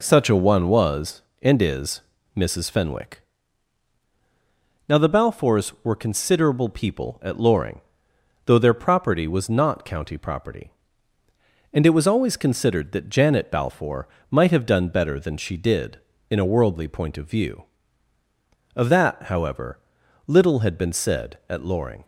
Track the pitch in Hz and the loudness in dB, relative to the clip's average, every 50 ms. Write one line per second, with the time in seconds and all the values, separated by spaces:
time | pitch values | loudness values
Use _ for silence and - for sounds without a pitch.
0 | - - 160 147 - - 110 95 90 92 - 95 87 87 107 117 95 78 71 73 | 2 4 4 4 4 4 2 4 4 4 4 4 2 2 2 2 2 2 -2 -4
1 | 78 - - - _ _ _ _ - 131 143 123 98 78 67 67 71 - - - | -6 -10 -12 -16 _ _ _ _ 2 2 2 4 2 0 -2 -4 -8 -10 -10 -12
2 | _ _ _ _ _ _ _ 101 90 85 - 87 82 - - 110 90 78 64 - | _ _ _ _ _ _ _ -2 -2 -2 -2 -6 -8 -4 -4 -4 -4 -2 -6 -10
3 | - _ - _ _ _ _ _ _ _ _ _ _ _ _ _ _ _ _ _ | -12 _ -20 _ _ _ _ _ _ _ _ _ _ _ _ _ _ _ _ _
4 | _ _ _ _ _ _ _ _ _ _ _ _ _ _ _ _ _ - 147 151 | _ _ _ _ _ _ _ _ _ _ _ _ _ _ _ _ _ 2 4 4
5 | 156 156 180 214 233 233 208 - 151 123 110 104 92 - - _ _ 117 107 - | 4 4 4 4 2 2 0 0 0 2 2 2 0 -4 -10 _ _ -4 -4 -2
6 | - 113 104 - - - 185 160 160 151 131 123 127 113 - - - 98 82 - | -4 -6 -6 -4 0 0 2 4 4 2 2 0 -4 -6 -4 -4 -6 -6 -4 -6
7 | 62 57 - - - 92 - - 113 117 113 85 62 53 50 - _ _ _ _ | -10 -10 -10 -10 -10 -10 -6 2 4 4 4 4 0 -4 -10 -16 _ _ _ _
8 | _ _ _ _ _ _ _ _ _ - 120 120 117 120 113 - - - 180 185 | _ _ _ _ _ _ _ _ _ 4 4 6 6 4 2 2 0 0 0 0
9 | - 120 95 82 80 78 87 95 95 - 113 123 151 151 95 - - - 92 80 | 0 -2 -2 -2 -2 -2 -4 -4 -2 -2 0 0 0 0 -2 -6 -10 -10 -8 -8
10 | 76 - 76 73 - - 73 65 - - 58 50 - - _ _ _ _ _ _ | -8 -8 -12 -12 -8 -8 -8 -8 -10 -14 -18 -16 -20 -20 _ _ _ _ _ _
11 | _ _ _ _ _ _ _ _ _ _ _ _ _ _ - 147 151 165 160 165 | _ _ _ _ _ _ _ _ _ _ _ _ _ _ 0 4 4 6 4 4
12 | 147 190 208 247 262 233 - - - 139 120 - - 123 92 82 73 - - 98 | 2 2 2 2 0 -2 -4 -2 -2 -2 -2 0 0 0 0 -2 -6 -4 -8 -8
13 | - 101 - 135 139 151 143 107 - - - 80 69 65 - - 78 76 71 65 | -8 -2 2 2 4 4 2 0 -2 -2 -4 -4 -4 -4 -8 -10 -10 -8 -8 -8
14 | - _ _ _ _ _ - 147 175 180 170 147 117 113 104 92 90 85 - 95 | -10 _ _ _ _ _ 2 4 4 4 4 0 2 2 2 2 2 0 0 -2
15 | 85 76 69 69 - 85 76 73 - - 92 80 92 113 110 80 62 - - _ | -2 -2 -4 -6 -6 -8 -8 -8 -8 -10 -10 -4 -2 0 0 0 -2 -8 -14 _
16 | _ _ _ _ _ _ 110 104 95 92 107 120 117 104 85 80 80 73 - - | _ _ _ _ _ _ -2 0 0 2 2 2 2 2 0 -4 -8 -8 -6 -8
17 | 85 76 - - 73 80 - 110 92 64 50 - - _ _ _ _ _ _ _ | -8 -6 -8 -10 -10 -6 -4 -4 -4 -4 -8 -12 -20 _ _ _ _ _ _ _
18 | _ _ _ _ _ _ _ _ _ _ _ _ _ _ _ 135 120 120 165 185 | _ _ _ _ _ _ _ _ _ _ _ _ _ _ _ -4 2 2 4 4
19 | 170 127 - - - - 95 87 82 73 67 - 60 60 - _ _ _ _ _ | 4 0 -2 -6 -8 -4 -4 -2 -2 -4 -6 -8 -12 -12 -14 _ _ _ _ _
20 | _ _ _ _ _ - 143 180 180 180 147 120 110 101 82 - 92 85 85 - | _ _ _ _ _ 4 4 4 6 6 2 2 0 -2 -2 -2 -4 -4 -4 -4
21 | - 113 85 62 57 60 - _ _ _ 90 76 64 90 92 85 71 62 53 50 | -2 -2 -2 -4 -4 -10 -16 _ _ _ -10 -8 -4 -4 -4 -4 -6 -8 -12 -16
22 | - | -18